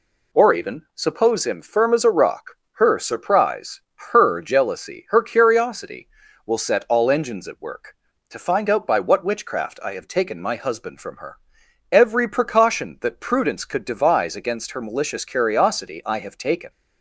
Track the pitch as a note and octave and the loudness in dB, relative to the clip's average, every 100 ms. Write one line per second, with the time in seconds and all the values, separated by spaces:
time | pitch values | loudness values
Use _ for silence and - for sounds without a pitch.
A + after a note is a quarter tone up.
0 | _ _ _ C#3+ D3 F2 F#2+ C3+ _ - | _ _ _ 4 4 4 -4 -10 _ -6
1 | D#3+ - A#3 G#3+ B2 F2 - G#3 A#3 A#3 | -6 2 2 2 -4 -6 -4 0 2 4
2 | A#3 F3 G#2 - - _ _ - A3 A2+ | 4 4 2 2 -16 _ _ 0 2 2
3 | - A#2 - G3 E2+ A1 - - _ _ | -4 -8 2 2 2 -2 -14 -20 _ _
4 | - A#3 D3+ E2+ E2+ C3 A#2+ F2 - - | 2 4 4 0 0 0 0 -4 -10 -16
5 | _ A3+ A3 A3+ A3+ A3+ A#3+ A3 - B1+ | _ 0 2 4 4 4 -2 -8 -14 -16
6 | _ _ _ _ - A2+ - G#2 - A#2 | _ _ _ _ -4 -4 0 -4 0 0
7 | A#2+ D3 C#3 G2+ F2 - D2+ - - _ | 2 0 -2 -10 -12 -14 -14 -14 -18 _
8 | _ _ _ - - F#3 G#3 G#3 G#3 G#2+ | _ _ _ -10 -2 -2 0 -2 0 -2
9 | F#2+ F#3+ F3+ G#3 - F#2 C#2+ - G#2+ G2 | 2 0 0 -6 -6 -6 -6 -8 -10 -10
10 | - F3+ F#3 F2 F#2+ A#2 C3+ A2+ E2+ C2+ | -4 -4 -4 -6 -6 -6 -6 -8 -12 -12
11 | - C2+ C#2 - _ _ _ _ _ F#3+ | -14 -14 -18 -18 _ _ _ _ _ 4
12 | A#3 A#3 A#3 - A#3 A3 A3+ - G#2 C#2+ | 4 2 -2 -2 2 4 2 0 -10 -6
13 | A#2+ - - C4 F3 F#2+ - C3+ A2 G#2+ | -6 -6 -4 -2 0 -4 -8 -8 -6 0
14 | D3+ D3+ E2+ G2+ A#2+ A#2 - C3 A2 A#2+ | 2 2 0 -6 -6 -6 -8 -10 -8 -6
15 | D3+ A2 - C3 A2+ A2 F#3+ - F#2 E2 | -6 -8 -6 -2 0 2 0 0 -12 -12
16 | - A2 G2+ - C3 E3+ - _ _ _ | -6 -6 -8 -8 -4 -4 -6 _ _ _